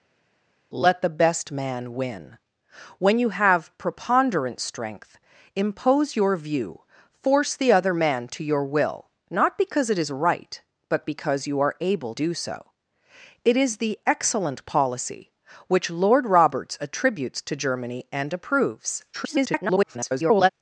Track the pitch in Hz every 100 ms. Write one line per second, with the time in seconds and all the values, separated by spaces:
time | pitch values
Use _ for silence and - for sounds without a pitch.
0 | _ _ _ _ _ _ _ 123 175 180
1 | 180 156 165 170 - 139 135 123 123 123
2 | 127 98 71 113 _ _ _ - - -
3 | 190 233 240 185 202 180 - _ 180 -
4 | - 247 262 180 127 - - - 110 101
5 | - _ _ _ _ - 208 202 262 277
6 | 294 226 196 185 151 147 98 - _ _
7 | _ _ 269 277 285 - 262 190 185 170
8 | 160 127 123 - 151 147 139 147 117 65
9 | - _ _ 175 320 - 381 302 226 190
10 | 147 135 170 151 - - _ _ _ 156
11 | - 147 160 139 143 143 139 - 180 196
12 | 120 117 156 - - - - _ _ _
13 | _ - - _ 233 247 269 220 220 202
14 | - 294 - 220 165 127 - 156 135 123
15 | - 113 - _ _ - _ 185 - 170
16 | 196 262 247 180 156 135 - - 147 -
17 | 262 190 123 - - 147 139 127 120 123
18 | - 139 143 175 - 277 175 110 - -
19 | _ - - 277 269 254 196 185 202 -
20 | - 131 160 202 185 _